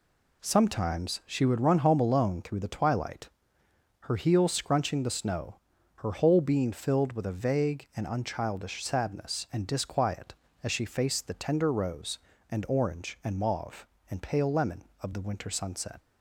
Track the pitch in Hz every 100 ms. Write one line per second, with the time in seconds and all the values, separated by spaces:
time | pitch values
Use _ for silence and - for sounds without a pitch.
0 | _ _ _ _ - 202 214 - 87 82
1 | 92 - - - 131 120 139 175 151 156
2 | 117 135 110 87 - 101 101 - 151 113
3 | 76 - - _ _ _ _ _ _ _
4 | - 113 160 175 175 - - 143 143 143
5 | 123 - 104 87 - - _ _ _ -
6 | 110 - 160 180 143 143 123 101 - 135
7 | 131 117 98 90 123 143 147 143 - -
8 | 104 120 123 - 113 98 92 - - 131
9 | 110 95 - - - 113 95 139 - -
10 | 120 85 - - _ _ 113 - 110 -
11 | 135 - - 107 - 151 160 117 92 78
12 | - - _ _ _ 110 98 135 113 85
13 | - - 113 95 107 87 - - - _
14 | _ 92 - 147 139 151 123 87 - _
15 | 95 98 98 101 98 - 98 90 - -
16 | _ _